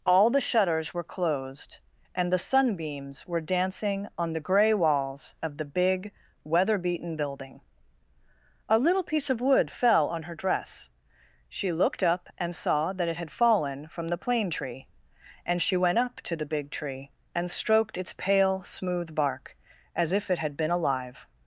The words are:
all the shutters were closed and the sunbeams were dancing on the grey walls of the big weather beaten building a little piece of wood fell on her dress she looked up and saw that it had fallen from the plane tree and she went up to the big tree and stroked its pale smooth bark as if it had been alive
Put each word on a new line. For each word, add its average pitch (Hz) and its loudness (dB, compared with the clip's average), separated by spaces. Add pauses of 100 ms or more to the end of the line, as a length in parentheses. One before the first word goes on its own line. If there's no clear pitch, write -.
all 190 6
the 262 4
shutters 170 2
were 175 -2
closed 139 -2 (380)
and 180 2
the 185 2
sunbeams 156 0
were 170 -2
dancing 190 0 (100)
on 165 -2
the 160 -2
grey 208 4
walls 143 0
of 147 -6
the 151 -4
big 185 0 (320)
weather 190 2
beaten 170 -4
building 139 -6 (1080)
a 226 4
little 359 2
piece 302 -2
of 233 -2
wood 240 2
fell 190 2
on 165 -4
her 165 -10
dress - -4 (640)
she 180 -4
looked 185 2
up 175 0
and 175 -4
saw 170 0
that 180 -2
it 160 -2
had 165 -8
fallen 156 2
from 165 -6
the 170 -2
plane 226 0
tree 120 -8 (560)
and 175 -2
she - 0
went 180 2
up 247 -2
to - -4
the 151 -4
big 147 -4
tree 139 -8 (240)
and 175 -2
stroked 220 2
its 185 -4
pale 190 2
smooth 175 -4
bark 139 -2 (380)
as 165 0
if 202 -2
it 175 2
had 147 -4
been 156 0
alive 131 -2 (200)